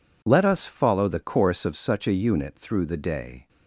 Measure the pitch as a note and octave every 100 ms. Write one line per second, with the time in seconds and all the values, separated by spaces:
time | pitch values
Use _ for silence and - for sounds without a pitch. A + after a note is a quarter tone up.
0 | _ _ A2 D3 G3 F#3 - - B2+ F#2+
1 | G2+ E2 - B2 F#2+ F2 F2+ E2 - G#2+
2 | - F#2+ A#2 F2+ C#2+ _ - G#2 D#2+ E2
3 | F2 D2 B1 B1 _ _